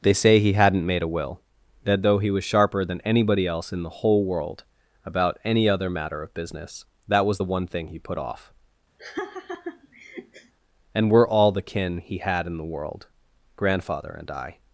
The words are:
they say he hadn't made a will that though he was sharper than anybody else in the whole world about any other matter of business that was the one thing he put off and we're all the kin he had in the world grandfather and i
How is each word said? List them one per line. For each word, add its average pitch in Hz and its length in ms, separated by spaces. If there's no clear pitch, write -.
they 98 100
say 110 260
he 104 140
hadn't 98 320
made 90 180
a 82 40
will 80 340
that 101 180
though 104 160
he 101 140
was 98 120
sharper 104 400
than 90 220
anybody 107 400
else 85 260
in 87 120
the 80 180
whole 104 240
world 87 380
about 90 380
any 113 260
other 95 200
matter 78 340
of 78 100
business 82 520
that 101 180
was 101 140
the 98 80
one 92 220
thing 82 220
he 82 100
put 82 200
off 64 340
and 110 180
we're 117 160
all 104 240
the 95 120
kin 90 360
he 90 200
had 90 280
in 85 120
the 78 40
world 78 440
grandfather 82 580
and 78 160
i 67 260